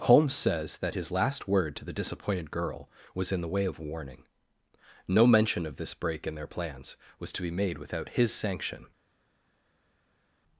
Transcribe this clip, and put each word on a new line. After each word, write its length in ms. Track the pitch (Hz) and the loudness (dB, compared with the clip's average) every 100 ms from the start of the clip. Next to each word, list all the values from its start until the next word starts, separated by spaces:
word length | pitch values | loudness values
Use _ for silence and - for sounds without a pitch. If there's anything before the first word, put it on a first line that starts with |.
Holmes 320 | - 139 151 | 8 8 8
says 460 | - - 82 80 - | 2 2 0 -4 -4
that 160 | 90 | -4
his 160 | 92 85 | -4 -2
last 360 | 92 117 143 - | 0 0 -2 0
word 300 | 98 80 71 | 0 0 -6
to 80 | |
the 80 | 73 | -8
disappointed 580 | 76 95 - - 95 80 | -4 -4 -4 -2 -2 -4
girl 380 | 85 85 65 - - - | -4 -4 -6 -14 -20 -10
was 200 | - 95 | -4 -2
in 80 | 92 | -2
the 80 | 82 | 0
way 160 | 98 98 | 0 0
of 140 | 80 | -2
warning. 440 | 78 80 71 65 - _ _ _ _ _ - - - | -6 -6 -8 -12 -20 _ _ _ _ _ -20 -14 2
No 200 | 95 123 | 6 8
mention 400 | 113 110 - 80 | 6 4 0 -4
of 100 | 71 | -4
this 180 | 80 | -6
break 320 | - 85 78 - | -2 -4 -2 -6
in 100 | 78 | -6
their 120 | 76 | -8
plans 480 | - 82 69 - - - _ | -6 -6 -6 -12 -12 -18 _
was 140 | 85 | -6
to 80 | - | -4
be 80 | 87 | -2
made 280 | 87 101 78 | 0 -2 -2
without 320 | - 85 78 | -6 -6 -4
his 240 | - 120 | 0 2
sanction." 520 | - 104 90 - - - _ _ _ _ _ _ _ _ _ _ _ _ _ _ _ _ | 2 -2 -4 -6 -10 -16 _ _ _ _ _ _ _ _ _ _ _ _ _ _ _ _